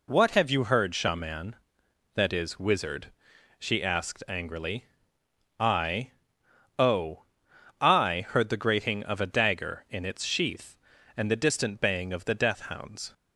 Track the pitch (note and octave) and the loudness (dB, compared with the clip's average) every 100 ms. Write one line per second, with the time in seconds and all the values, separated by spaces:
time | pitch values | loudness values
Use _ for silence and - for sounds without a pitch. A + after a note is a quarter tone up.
0 | - C#3+ A3+ G#3 D3 C#3 A2+ B2+ G2 - | 2 4 6 4 4 0 4 4 4 0
1 | G2+ E2+ D#2+ D#2 F#2 - _ _ _ _ | 0 0 -4 -6 -8 -14 _ _ _ _
2 | _ - F#2+ F2+ E2+ - F#2+ G2 D#2 C#2+ | _ 0 2 0 -4 -4 0 0 0 -8
3 | - _ _ - _ _ - A2 F#2 F2 | -12 _ _ -20 _ _ -2 -2 0 -2
4 | - - - F#2 E2+ E2 E2 A2 _ _ | -2 -12 -8 -8 -6 -6 -6 -6 _ _
5 | _ _ _ _ _ _ A2+ F#2+ E2 F#2 | _ _ _ _ _ _ 0 2 0 -4
6 | B2+ _ _ _ _ _ _ - B2+ G2+ | -6 _ _ _ _ _ _ 0 2 2
7 | D#2+ D#2 _ _ _ - - _ D3 F3+ | -2 -10 _ _ _ -20 -20 _ 4 6
8 | G#2 F2 - C3 A2 A2 A2+ G#2+ A#2 G#2 | 4 0 0 0 0 0 2 2 0 -4
9 | G#2 G2+ F#2+ B2 A2 F2+ E2 E2 _ G2 | -4 -4 0 2 2 0 -6 -10 _ -6
10 | F2+ - - - E3 - - - _ - | -6 -6 -4 -2 -2 -4 -16 -20 _ -20
11 | _ - G#2+ A2+ D3+ - A#2 G2+ G#2+ F#2 | _ -4 0 2 2 2 -4 0 0 0
12 | F#2 F2+ - A2 A#2+ G2+ - - - G#2+ | -2 -4 -2 2 0 0 -8 -10 -10 -12
13 | - _ _ | -14 _ _